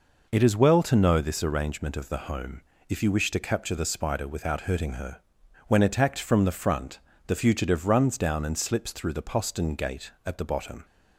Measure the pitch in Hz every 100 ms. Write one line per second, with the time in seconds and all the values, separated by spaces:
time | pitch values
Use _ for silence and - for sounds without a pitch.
0 | _ _ _ 110 120 104 139 170 - 117
1 | 92 82 76 - 82 73 76 - 76 73
2 | 69 73 - 69 62 67 _ _ _ 101
3 | 110 101 - 95 - 107 - 80 80 -
4 | 78 69 69 78 85 73 - 90 78 64
5 | 65 65 _ _ _ _ _ 107 101 -
6 | 135 - - 110 95 - - 71 65 -
7 | _ _ - 90 117 110 90 85 92 113
8 | 135 - 85 78 76 80 - 117 - -
9 | 87 78 - 117 - - 80 73 67 65
10 | - _ - 85 76 69 - - - _
11 | _